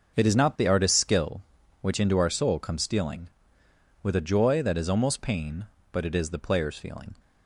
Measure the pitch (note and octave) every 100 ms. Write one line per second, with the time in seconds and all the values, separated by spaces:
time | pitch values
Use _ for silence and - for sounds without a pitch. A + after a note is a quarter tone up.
0 | _ - A2 G#2+ D3 - G2 F#2+ F#2 -
1 | - G2 D2+ - - _ _ _ F#2+ F#2
2 | G2+ F#2+ E2+ - C#3+ D#2 - E2 - A2
3 | D#2+ D#2 F2 _ _ _ _ _ _ _
4 | G2+ F2+ D#2+ G2+ A#2 D3+ A#2+ E2+ E2 G2
5 | C3 - - F#2+ D2+ D#2+ G#2+ _ _ F2+
6 | E2 F2 D#2+ E2 - F#2+ D2+ - E2 C#2
7 | - G2+ _ _